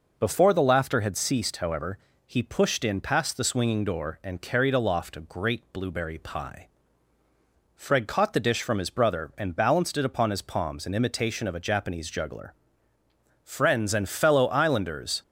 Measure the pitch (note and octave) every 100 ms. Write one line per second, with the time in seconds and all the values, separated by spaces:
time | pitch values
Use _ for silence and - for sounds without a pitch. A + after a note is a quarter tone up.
0 | _ _ G#2+ - F#3+ F3 C3+ B2+ C3 B2
1 | G#2 F#2 - C3 G#2 - F2 D#2 E2 G2
2 | _ _ _ B2+ A#2 - - - A#2+ G2
3 | - D3 D3+ - B2 B2+ A#2 G#2+ G#2 E2
4 | D2+ D#2+ G2 F#2 - B2 C3+ B2+ A2 E2+
5 | - E2+ D#2+ F2 G#2+ A#2+ _ F#2 F#2 E2+
6 | D#2+ E2 - - C#2+ - - _ _ _
7 | _ _ _ _ _ _ _ _ - C#3
8 | G#2+ - G#3 - A#2 A2+ - A2 F2 -
9 | A2+ E2+ D2+ - G2 E2 A2 E3+ F3 D3
10 | C3 - A2+ G2 - G#2 D#2+ D2 F2 G2+
11 | A#2+ - A2+ - G#2+ E2+ G2 G#2 G2 E2+
12 | D#2+ - D#2 G#1+ - _ _ _ _ _
13 | _ _ _ _ - - D3 B2+ G#2 G#2
14 | F#2+ - D#3+ C#3+ B2+ C3 D#3+ A#2+ F2 D2
15 | A#1 - _